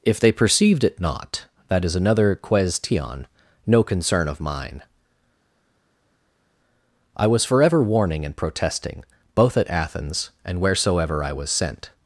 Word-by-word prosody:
If 110 -1 +1
they 115 -1 +6
perceived 135 - +4
it - - +1
not, - - -6 0.2
that 90 -1 0
is 85 - -2
another 105 +1 +3
ques 95 -5 0
tion, 65 0 -4 0.4
no 115 0 +6
concern 90 -4 -1
of 75 0 -7
mine. 70 -3 -8 2.3
I 105 - +1
was 115 +1 +3
forever 150 +4 +4
warning 100 -9 0
and 70 - -9
protesting, - - -5 0.3
both - - +4
at - - +1
Athens 75 +2 -4
and 90 0 -6
wheresoever 90 -5 +1
I 70 +1 -5
was 70 0 -6
sent. - - -3
95 Hz, 140 wpm, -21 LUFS, 80-110 Hz, 2.3 s, they